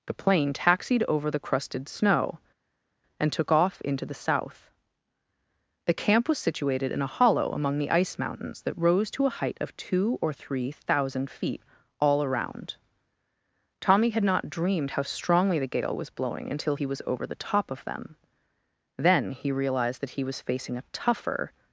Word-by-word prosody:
The - - -3
plane 160 -8 +2
taxied 185 - +3
over 150 -4 0
the 150 - -1
crusted 135 -1 -3
snow, 195 -4 +2 0.8
and 150 -1 +1
took 160 0 -1
off 175 +5 +4
into 140 -1 -3
the - - -7
south. - - -3 1.2
The 170 - +4
camp 225 - +3
was 315 -3 +2
situated 140 -4 -1
in - - -2
a 135 - -3
hollow 245 -4 +4
among 140 0 -1
the 145 - -1
ice 175 +2 +2
mountains - - -6
that - - -4
rose 175 +5 +3
to 275 - +1
a 260 - -1
height - - -3
of - - -5
two 200 +6 0
or 155 - +1
three 135 -2 -4
thousand 135 -2 -1
feet - - -5 0.4
all 145 0 +4
around. 130 -3 -4 1.0
Tommy 210 +5 +5
had 225 -2 0
not 190 -2 +1
dreamed 165 -5 -1
how 140 - 0
strongly 175 +4 +2
the 135 - -1
gale - - -2
was - - -6
blowing - - -5
until 145 0 -1
he 145 0 -2
was 135 0 -4
over 125 - -2
the - - -7
top 205 -7 -1
of 135 - -8
them. - - -8 0.8
Then - - +4
he 135 +1 -4
realized 130 -2 -1
that 140 -1 -7
he 135 - -1
was 135 0 -5
facing 125 -1 -4
a 125 - -8
tougher 240 -1 -1
150 Hz, 175 wpm, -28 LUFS, 135-190 Hz, 1.2 s, Tommy